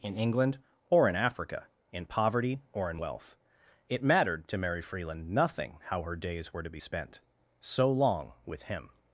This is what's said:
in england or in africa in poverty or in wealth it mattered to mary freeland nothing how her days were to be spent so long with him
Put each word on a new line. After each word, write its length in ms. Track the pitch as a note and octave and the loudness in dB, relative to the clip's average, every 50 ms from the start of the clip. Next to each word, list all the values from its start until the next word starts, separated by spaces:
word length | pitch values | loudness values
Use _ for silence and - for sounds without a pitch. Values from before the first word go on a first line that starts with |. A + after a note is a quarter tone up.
in 140 | - G#2 F#2+ | -6 -4 -2
england 420 | G#2+ A2+ A#2 A2+ B2 C3 C3+ C3+ - _ _ _ _ _ _ | 2 2 2 4 4 2 2 0 -2 _ _ _ _ _ _
or 180 | F3 F3 C#3+ | 6 6 8
in 80 | G2+ F2 | 6 4
africa 520 | F2+ - - - - E2+ - C#2+ - - _ _ _ _ _ | 4 2 0 0 -2 -8 -8 -8 -10 -10 _ _ _ _ _
in 140 | - F2+ E2+ | -10 -10 -10
poverty 540 | - - A2+ A2 A2 G#2+ A#2+ A#2+ B2 C3+ C#3 _ _ - | -2 0 2 2 4 2 2 0 0 -4 -6 _ _ -4
or 160 | G2+ F#2 F2 | -4 -2 -2
in 120 | E2 | -2
wealth 400 | E2 D#2+ D2+ B1 A1+ - - - _ _ _ _ _ _ _ _ _ _ _ | -4 -6 -6 -8 -10 -12 -18 -20 _ _ _ _ _ _ _ _ _ _ _
it 140 | B2 B2+ | -4 0
mattered 440 | C3+ C3+ D#3+ F#3+ D3+ F#2+ E2 D#2+ D#2+ - | 4 4 6 6 4 2 0 -4 -4 -4
to 100 | - G2 | -4 -2
mary 240 | F#2 F2 F2 E2+ | 0 0 -2 -2
freeland 480 | E2 - - F#2 F2 D#2+ D#2 E2 E2 E2 | -4 -6 -6 -6 -6 -6 -6 -6 -6 -2
nothing 480 | F#2+ B2+ E3 D#3 - - C#2+ - F2 D#2+ - - | 2 2 2 2 0 -6 -8 -8 -10 -16 -8 -4
how 140 | G2 F2+ | -4 -4
her 140 | D#2+ E2+ E2+ | -2 -4 -6
days 360 | E2+ F#2 F2+ E2+ E2 D#2+ - | -4 -4 -4 -4 -4 -6 -8
were 100 | - F2 | -8 -8
to 80 | E2 E2 | -8 -8
be 100 | D#2+ D#2 | -8 -8
spent 420 | - - - E2 D2+ - - - _ _ _ _ _ _ _ _ | -8 -6 -6 -6 -6 -8 -14 -20 _ _ _ _ _ _ _ _
so 300 | - - - - C3 C3+ | -6 -2 2 2 4 4
long 420 | C3+ C3 C#3 B2 G2 D#2+ C#2 A#1 - - _ | 4 4 4 2 2 0 -4 -10 -16 -16 _
with 180 | - D#2+ D2+ | -10 -10 -10
him 320 | - - G#2 D#2+ - - _ _ _ _ | -8 -8 -8 -8 -8 -12 _ _ _ _